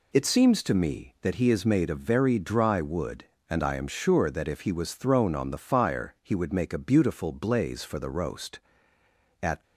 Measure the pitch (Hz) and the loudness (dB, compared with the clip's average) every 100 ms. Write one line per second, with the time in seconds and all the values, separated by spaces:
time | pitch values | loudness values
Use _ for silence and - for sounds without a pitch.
0 | _ 139 - 247 254 214 - 98 82 60 | _ 0 2 6 6 6 2 2 0 -4
1 | 58 _ 95 80 123 107 110 101 82 73 | -12 _ -4 2 2 4 4 2 2 -2
2 | 71 120 135 117 82 110 110 98 73 85 | 0 2 2 0 0 2 2 2 -2 -4
3 | 62 60 - _ _ 82 71 67 71 - | -4 -8 -18 _ _ -2 -2 -2 -6 -4
4 | - 175 82 71 76 73 113 85 82 - | 2 2 2 -2 -6 -4 -4 -4 -6 -4
5 | 123 131 104 73 67 69 - 127 104 64 | 0 2 2 0 -4 -8 -2 0 0 -2
6 | - _ _ 98 85 92 80 78 69 139 | -8 _ _ -4 -2 -2 -2 -6 2 4
7 | 127 - 85 69 101 120 73 64 - 76 | 2 -2 -8 -6 -2 -2 -2 -6 -8 -8
8 | 69 73 80 - - - _ _ _ _ | -6 -4 -6 -8 -14 -16 _ _ _ _
9 | _ _ _ _ 85 78 _ | _ _ _ _ -4 -4 _